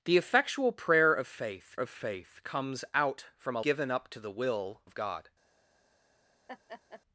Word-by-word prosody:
The 175 Hz, +1 st, +7 dB
effectual 245 Hz, -, +4 dB
prayer 160 Hz, -7 st, +6 dB
of 130 Hz, -, -2 dB
faith 95 Hz, -, -9 dB
of -, -, -4 dB
faith 90 Hz, -1 st, -9 dB
comes 135 Hz, -2 st, -5 dB
out 145 Hz, -2 st, +1 dB
from 130 Hz, -2 st, -6 dB
a 115 Hz, -, -1 dB
given 145 Hz, 0 st, +1 dB
up 125 Hz, 0 st, -2 dB
to 125 Hz, -, -13 dB
the 105 Hz, -1 st, -9 dB
will 105 Hz, -3 st, -3 dB
of -, -, -28 dB
God. -, -, -6 dB
135 Hz, 150 wpm, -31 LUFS, 120-160 Hz, -, The